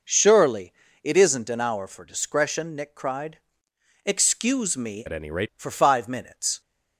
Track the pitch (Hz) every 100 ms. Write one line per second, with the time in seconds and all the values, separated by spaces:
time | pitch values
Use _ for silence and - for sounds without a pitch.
0 | - - 196 220 151 107 90 _ _ _
1 | 147 156 190 131 110 117 120 107 95 -
2 | 87 - - 147 147 - 165 147 147 -
3 | 139 135 156 156 _ _ _ _ _ _
4 | - 196 - - 226 269 208 131 117 104
5 | 117 80 76 80 107 _ 143 - 147 127
6 | 113 123 - _ - - _ _ _